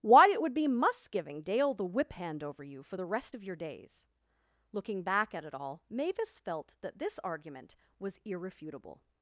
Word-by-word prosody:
Why, 245 Hz, -, +13 dB
it 405 Hz, +3 st, +2 dB
would 320 Hz, -, +1 dB
be 310 Hz, +1 st, +2 dB
must 280 Hz, -, +3 dB
giving 150 Hz, -3 st, -4 dB
Dale 250 Hz, -, +3 dB
the 205 Hz, -6 st, -3 dB
whip 270 Hz, -, 0 dB
hand 165 Hz, -4 st, -7 dB
over 145 Hz, 0 st, -8 dB
you 140 Hz, -1 st, -14 dB
for 190 Hz, -, -10 dB
the 185 Hz, -1 st, -5 dB
rest 220 Hz, +7 st, -3 dB
of 230 Hz, -6 st, -11 dB
your 185 Hz, -2 st, -7 dB
days." 165 Hz, -2 st, -11 dB, 0.7 s
Looking 205 Hz, -2 st, -4 dB
back 200 Hz, +3 st, +2 dB
at 165 Hz, -2 st, -6 dB
it 150 Hz, -, -12 dB
all, 140 Hz, +3 st, -8 dB
Mavis 375 Hz, -, -2 dB
felt -, -, -7 dB
that -, -, -9 dB
this 415 Hz, -, -3 dB
argument 155 Hz, -6 st, -8 dB, 0.2 s
was 195 Hz, -1 st, -8 dB
irrefutable. 180 Hz, -7 st, -10 dB
190 Hz, 195 wpm, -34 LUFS, 155-250 Hz, 0.7 s, Why